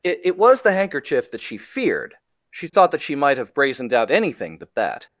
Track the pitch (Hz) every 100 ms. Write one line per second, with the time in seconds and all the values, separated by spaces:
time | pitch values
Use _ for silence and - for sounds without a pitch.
0 | 180 175 180 180 233 262 214 190 196 143
1 | - 131 - 110 - 107 - 269 214 80
2 | 64 _ _ _ _ - 170 202 180 156
3 | - 139 143 131 113 - 139 127 123 120
4 | 110 175 202 - 87 80 - - 92 -
5 | - _